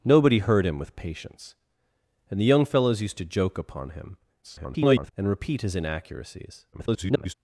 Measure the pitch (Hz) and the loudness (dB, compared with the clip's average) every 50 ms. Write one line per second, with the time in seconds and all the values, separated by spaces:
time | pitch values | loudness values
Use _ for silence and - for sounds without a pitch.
0 | _ 120 143 156 143 143 120 107 95 110 110 101 92 90 76 71 73 - _ - | _ 6 6 6 6 6 4 4 4 4 4 4 4 2 -2 -4 -8 -10 _ -12
1 | - 85 78 - - - - - - - _ _ _ _ _ _ _ _ _ _ | -12 -10 -10 -10 -14 -18 -18 -20 -20 -20 _ _ _ _ _ _ _ _ _ _
2 | _ _ _ _ _ _ 101 98 107 123 139 143 143 - - 135 127 123 117 104 | _ _ _ _ _ _ -4 0 4 4 6 4 4 2 2 2 2 2 0 -2
3 | 107 98 - - 92 82 - 101 92 95 - - - - - 71 67 65 78 - | -4 -6 -6 -8 -10 -4 -2 0 -2 0 -2 -6 -12 -10 -12 -12 -12 -10 -12 -14
4 | - - - _ _ _ _ _ _ - - - 78 71 - 165 147 139 135 120 | -14 -14 -16 _ _ _ _ _ _ -20 -18 -14 -12 -8 -2 2 4 4 4 4
5 | - - _ - 98 101 98 - - - 151 117 - 98 87 92 80 78 78 78 | 2 -6 _ -4 -2 -2 -2 -2 -4 -6 -4 -4 -4 -4 -4 -2 -4 -4 -4 -6
6 | - - - 62 - - - - - - - - _ _ _ 85 - - 113 - | -8 -12 -14 -14 -14 -14 -16 -18 -18 -18 -20 -20 _ _ _ -10 -4 -4 -4 -2
7 | - 95 135 - - 92 - _ | 0 -2 -2 -2 -2 -8 -12 _